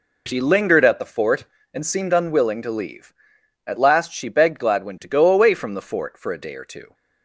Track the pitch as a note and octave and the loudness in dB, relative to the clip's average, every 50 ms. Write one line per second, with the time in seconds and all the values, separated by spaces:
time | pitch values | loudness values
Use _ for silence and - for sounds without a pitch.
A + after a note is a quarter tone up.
0 | _ _ _ _ _ - B2+ B2+ C3 C#3+ F3+ G#3 G#3+ F#3 E3+ D#3 C3 A#2+ G#2+ - | _ _ _ _ _ -8 -6 -4 0 2 2 2 4 4 4 6 6 4 4 2
1 | - - _ - G#2+ A2 C3 - - _ _ _ _ _ _ C#3 D#3 - - F#3+ | -8 -10 _ -2 0 0 0 -2 -4 _ _ _ _ _ _ -10 -8 -6 -6 -6
2 | F#3+ F3+ F3 F3 F3 E3 D3+ D3 B2 A2 G#2 A#2 A2+ A#2+ A2+ A2 F#2+ D2 A#1 - | -2 0 0 0 0 0 0 0 0 0 -2 -6 -8 -8 -6 -6 -8 -8 -12 -18
3 | _ _ _ _ _ _ _ _ _ _ _ _ _ - G2+ A2 C3 C#3 D3+ E3 | _ _ _ _ _ _ _ _ _ _ _ _ _ -10 -2 2 4 4 4 2
4 | E3 - - - - A#2 G2+ D3 D#3+ E3+ D#3 - B2 A2 G2+ G2+ F#2+ G2+ F#2+ F2 | 0 -4 -12 -12 -12 -2 2 2 2 2 0 -2 -2 0 0 0 -2 -8 -14 -16
5 | - - C3+ C#3+ D#3 F3+ F#3+ F#3+ A3 A3+ F#3 - - A2 G2+ F#2+ - - A2 F#2+ | -10 -4 0 2 4 4 4 4 4 4 2 0 -6 -8 -8 -8 -8 -6 -6 -6
6 | D#2 C2+ _ _ - G#2 F2 D#2 - D#2+ C#2 C2 C2 - - - - - _ _ | -6 -8 _ _ -8 -8 -8 -8 -10 -14 -14 -14 -16 -16 -18 -20 -20 -20 _ _
7 | _ _ _ _ | _ _ _ _